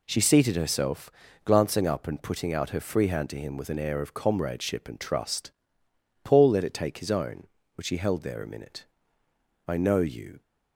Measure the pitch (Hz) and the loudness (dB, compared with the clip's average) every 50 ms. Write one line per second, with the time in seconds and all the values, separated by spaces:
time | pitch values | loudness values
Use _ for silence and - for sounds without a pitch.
0 | _ - - 113 - - 156 147 131 123 90 85 80 71 - - 69 67 71 - | _ 0 0 2 4 6 6 6 6 4 0 -2 -2 -2 0 0 0 -2 -2 -6
1 | - - _ - - - - _ _ 107 107 104 107 101 - 107 95 82 73 67 | -10 -20 _ -20 -20 -20 -20 _ _ 4 6 6 6 4 2 0 0 0 -2 -2
2 | - 85 76 71 - - - - - 87 80 76 69 - - 82 - - - 110 | -4 -8 -8 -8 -6 -6 -6 -4 -4 -4 -2 -2 -4 -2 -4 -8 -8 -2 0 0
3 | 104 92 90 78 73 67 - 71 73 71 69 69 69 - 78 76 76 76 73 73 | 2 2 0 -2 -4 -4 -6 -8 -8 -8 -8 -8 -8 -6 -6 -4 -4 -4 -4 -4
4 | 73 - _ - - 107 107 95 78 65 60 60 - - - 58 _ - 57 - | -6 -6 _ -2 0 0 0 0 -2 -4 -6 -6 -6 -6 -6 -8 _ -12 -14 -14
5 | - - - 62 57 - - - - - _ _ _ _ _ _ _ _ _ _ | -6 -4 -4 -4 -4 -6 -8 -8 -10 -14 _ _ _ _ _ _ _ _ _ _
6 | _ _ _ _ _ - 139 143 143 135 110 95 92 - - - 85 73 - - | _ _ _ _ _ 6 8 8 8 8 6 2 0 -2 -4 -4 -6 -6 -6 -8
7 | 85 85 107 95 73 58 50 50 - _ _ _ _ _ _ - - - 92 87 | -4 -2 -2 -2 -2 -6 -10 -14 -20 _ _ _ _ _ _ -12 -8 -6 -6 -2
8 | 95 104 92 82 73 69 58 55 53 53 53 55 50 - - - - _ _ _ | -2 -2 -2 -2 -4 -8 -10 -10 -10 -10 -12 -14 -14 -16 -18 -20 -20 _ _ _
9 | _ _ _ _ _ _ _ _ _ _ _ _ _ - 87 85 90 101 101 95 | _ _ _ _ _ _ _ _ _ _ _ _ _ -4 -2 2 2 4 4 4
10 | 87 76 62 57 50 - - - _ _ _ _ _ _ _ | 2 0 -4 -10 -14 -16 -18 -20 _ _ _ _ _ _ _